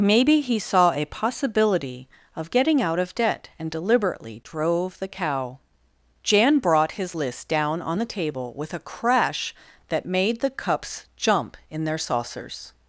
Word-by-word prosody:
Maybe 250 +10 +6
he 250 -5 0
saw 185 -4 +4
a 150 +1 -2
possibility 205 - -1 0.3
of 160 0 -8
getting 270 +3 +4
out 165 -5 0
of 180 0 -2
debt 230 -2 -1
and 160 0 -5
deliberately 170 - 0
drove 170 +3 -2
the 190 - -6
cow" 135 -9 -4 0.6
Jan 245 +8 +6
brought 160 - +3
his 180 -4 -6
list 135 -6 -5
down 155 +1 0
on 165 +5 -3
the 230 - -1
table 150 - -5
with 150 +3 -7
a 175 - -6
crash 245 +2 0 0.3
that - - -2
made 190 +6 0
the 275 - +2
cups 270 - -4
jump - - +1 0.2
in 155 0 -4
their 155 0 -1
saucers. 120 - -5
175 Hz, 160 wpm, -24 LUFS, 155-220 Hz, 0.6 s, Maybe